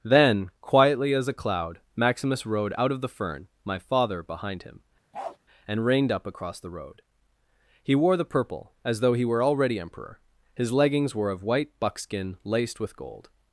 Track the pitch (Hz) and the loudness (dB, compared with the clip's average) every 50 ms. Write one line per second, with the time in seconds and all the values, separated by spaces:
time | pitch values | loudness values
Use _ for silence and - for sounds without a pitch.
0 | - 110 127 143 151 131 104 101 95 92 _ _ - - - 135 135 143 147 123 | 4 6 6 8 8 8 4 2 -2 -6 _ _ -4 4 6 6 6 6 4 0
1 | 139 143 139 135 127 139 131 - - 110 98 87 85 82 85 - _ _ _ 113 | 0 0 0 0 0 -2 -6 -4 -4 -4 -2 -2 -4 -6 -8 -14 _ _ _ 0
2 | 117 123 120 - - 135 135 123 - 113 107 107 104 101 95 113 123 135 139 131 | 2 2 2 0 -2 -2 -2 -2 -4 -4 -2 -2 -2 -4 -2 -2 -2 -2 -2 -4
3 | 131 123 - - 107 87 76 69 90 _ _ _ _ 101 95 92 - _ 135 127 | -6 -8 -6 -6 -6 -6 -6 -10 -14 _ _ _ _ -6 -6 -6 -4 _ 2 2
4 | 123 107 95 85 82 - 82 82 104 101 98 87 - 58 - - _ _ _ _ | 2 0 -2 -8 -8 -10 -10 -8 -8 -8 -8 -10 -12 -16 -20 -20 _ _ _ _
5 | _ _ _ - - - - _ _ _ _ _ _ - 104 113 113 120 131 135 | _ _ _ -12 -12 -12 -14 _ _ _ _ _ _ -6 -4 0 2 2 2 4
6 | 139 123 107 92 - 101 - - 95 87 85 - - 90 85 82 71 67 - - | 2 2 0 -2 -4 -10 -12 -10 -10 -10 -10 -12 -14 -14 -12 -12 -14 -16 -18 -20
7 | _ _ _ _ _ _ _ _ _ _ _ _ _ _ _ _ _ - 139 139 | _ _ _ _ _ _ _ _ _ _ _ _ _ _ _ _ _ 0 2 2
8 | 156 180 185 175 165 - - 139 120 - - 71 - - _ _ _ 113 117 107 | 4 2 2 0 -2 -2 -2 -2 -2 -2 -8 -12 -12 -16 _ _ _ -2 0 2
9 | 123 123 123 120 123 117 117 117 123 143 147 139 139 123 117 98 85 85 - - | 2 2 4 2 2 0 2 2 2 2 2 2 0 0 0 -4 -6 -10 -12 -14
10 | - - - _ _ _ _ _ _ _ _ - 123 113 123 135 143 147 143 147 | -16 -16 -18 _ _ _ _ _ _ _ _ -4 -2 0 4 4 4 4 4 2
11 | 143 131 - 107 104 101 95 87 95 107 120 139 180 - _ _ 117 104 - - | 0 0 0 -2 -2 -2 -2 -4 -2 0 0 0 -2 -4 _ _ -2 -2 -2 -4
12 | - _ - 98 95 95 92 _ _ 98 107 117 120 113 - - 113 - - - | -10 _ -6 -6 -6 -6 -10 _ _ -2 0 0 0 -2 -4 -8 -8 -8 -8 -14
13 | - 62 55 - - - _ _ _ _ | -14 -14 -14 -16 -20 -20 _ _ _ _